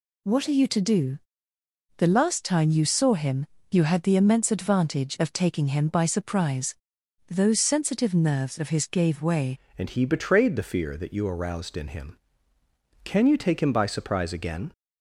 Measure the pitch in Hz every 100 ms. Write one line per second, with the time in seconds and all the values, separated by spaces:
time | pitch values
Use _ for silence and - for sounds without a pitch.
0 | _ _ 196 247 294 277 269 214 185 208
1 | 131 139 _ _ _ _ _ _ _ -
2 | 170 208 330 - - 175 156 156 151 -
3 | 269 185 147 131 147 - _ 185 156 180
4 | 196 190 202 226 220 202 - 196 160 143
5 | 135 - 160 - 180 - 143 147 151 175
6 | 165 208 - 202 160 131 135 - _ _
7 | _ _ _ 175 202 214 - 302 294 254
8 | 240 175 160 139 131 - 151 160 - 180
9 | 165 139 156 165 131 131 _ - 92 123
10 | 127 156 - 190 254 117 - 92 76 71
11 | 87 104 104 87 85 85 82 - 73 85
12 | 71 - _ _ _ _ _ _ _ _
13 | - 190 254 294 190 165 147 117 101 -
14 | - 98 85 85 87 80 127 _ _ _